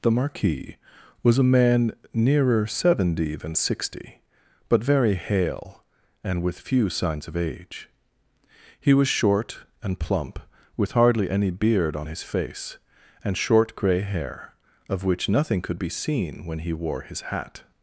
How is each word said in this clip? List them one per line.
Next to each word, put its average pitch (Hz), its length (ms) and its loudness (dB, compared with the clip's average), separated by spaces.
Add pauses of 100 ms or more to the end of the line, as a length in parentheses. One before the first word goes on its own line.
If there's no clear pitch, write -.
The 117 100 2
Marquis 113 640 -2 (440)
was 120 160 6
a 127 140 4
man 120 400 4 (200)
nearer 120 540 2
seventy 87 720 0
than 80 180 -10
sixty, - 680 -6 (460)
but 113 160 2
very 127 300 2
hale, 90 720 -2 (400)
and 90 180 -2
with 87 180 -2
few 120 300 0
signs 80 380 -4
of 80 100 -6
age. 85 500 -6 (920)
He 139 160 4
was 139 120 4
short 104 520 0 (240)
and 98 160 -4
plump, 76 400 -2 (360)
with 104 180 0
hardly 117 360 4
any 98 220 0
beard 92 440 0
on 76 120 -6
his 78 180 -10
face, - 540 -6 (480)
and 98 120 -2
short - 380 2
grey 92 240 2
hair, 92 540 -6 (360)
of 95 140 -2
which 92 240 0
nothing 110 340 2
could - 180 -6
be 90 100 -2
seen 85 560 -4
when 82 140 -4
he 82 140 -4
wore 78 280 -4
his - 180 -12
hat. - 440 -10 (200)